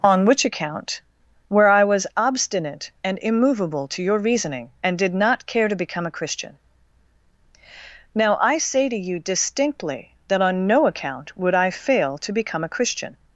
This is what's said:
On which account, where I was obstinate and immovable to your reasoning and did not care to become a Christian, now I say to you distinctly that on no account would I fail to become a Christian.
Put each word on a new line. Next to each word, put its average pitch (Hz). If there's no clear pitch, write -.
On 190
which 269
account, -
where 208
I 202
was 202
obstinate 202
and 190
immovable 214
to -
your 196
reasoning 180
and 185
did 185
not 214
care 226
to 208
become 175
a 160
Christian, -
now 214
I 262
say 269
to 233
you 180
distinctly 180
that 190
on 185
no 247
account 143
would 180
I 185
fail 175
to 202
become 196
a 160
Christian. -